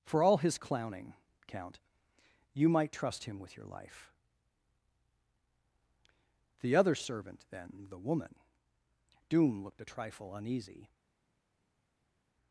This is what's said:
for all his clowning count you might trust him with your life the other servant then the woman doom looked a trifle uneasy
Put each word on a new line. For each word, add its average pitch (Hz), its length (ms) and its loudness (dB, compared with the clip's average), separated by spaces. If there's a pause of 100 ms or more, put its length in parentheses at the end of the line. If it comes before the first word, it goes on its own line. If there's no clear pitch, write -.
for 160 200 4
all 190 140 10
his 156 200 2
clowning 110 580 -6 (320)
count 90 320 -10 (720)
you 147 160 6
might 156 220 4
trust - 340 -4
him 101 140 -8
with 92 160 -14
your - 120 -14
life - 440 -16 (2500)
the 127 140 2
other 180 200 6
servant 95 560 -10
then 95 380 -14
the 95 100 -14
woman 127 340 -2 (960)
doom 135 340 4
looked - 180 -12
a - 40 -12
trifle 107 480 -10
uneasy 104 560 -6 (1600)